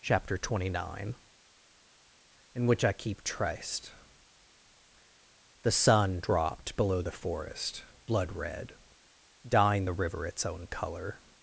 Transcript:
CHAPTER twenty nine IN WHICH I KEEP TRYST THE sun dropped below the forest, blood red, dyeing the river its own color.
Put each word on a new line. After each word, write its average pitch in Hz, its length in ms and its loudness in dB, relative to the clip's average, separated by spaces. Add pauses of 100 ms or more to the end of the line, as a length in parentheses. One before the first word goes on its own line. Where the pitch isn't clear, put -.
CHAPTER 101 320 2
twenty 92 460 -2
nine 98 320 -8 (1400)
IN 123 100 0
WHICH 120 180 4
I 107 80 4
KEEP - 320 -6
TRYST - 680 -4 (1700)
THE 120 100 2
sun 101 480 4
dropped - 560 0
below 95 280 2
the 92 80 -2
forest, - 720 -6 (240)
blood 101 240 0
red, - 420 -8 (760)
dyeing 104 380 6
the 92 80 -2
river 85 340 -2
its - 200 -6
own 87 240 -6
color. 87 500 -6 (240)